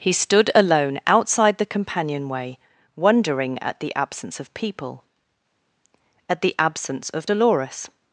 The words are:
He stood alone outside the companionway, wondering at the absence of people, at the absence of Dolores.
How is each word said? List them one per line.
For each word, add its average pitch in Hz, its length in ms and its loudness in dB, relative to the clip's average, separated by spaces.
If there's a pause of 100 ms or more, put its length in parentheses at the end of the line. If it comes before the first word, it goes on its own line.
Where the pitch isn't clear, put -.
He 185 120 2
stood 208 420 2
alone 151 500 4
outside 214 540 4
the 208 140 -4
companionway, 143 840 -4 (380)
wondering 156 640 2
at - 220 -6
the - 120 -6
absence - 460 -6
of 143 160 -14
people, 139 480 -8 (1200)
at 175 140 -2
the 185 160 0
absence 156 540 -4
of 160 160 -6
Dolores. 208 640 0 (240)